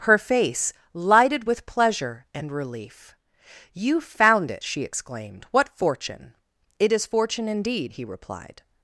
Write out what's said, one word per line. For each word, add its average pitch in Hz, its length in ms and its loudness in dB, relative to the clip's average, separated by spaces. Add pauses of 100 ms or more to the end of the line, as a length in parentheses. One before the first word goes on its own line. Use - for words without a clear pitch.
Her 214 120 8
face 202 560 0 (200)
lighted 220 540 4
with 233 200 -2
pleasure 139 680 0
and 147 160 -8
relief. 123 640 -10 (600)
"You 262 260 0
found 214 500 4
it!" 101 140 -10
she - 220 -6
exclaimed. 107 640 -12
"What 269 260 2
fortune!" 127 600 -4 (420)
"It 208 140 2
is 214 160 0
fortune 220 400 -2
indeed," 208 460 -4
he 131 120 -12
replied. 92 600 -14 (200)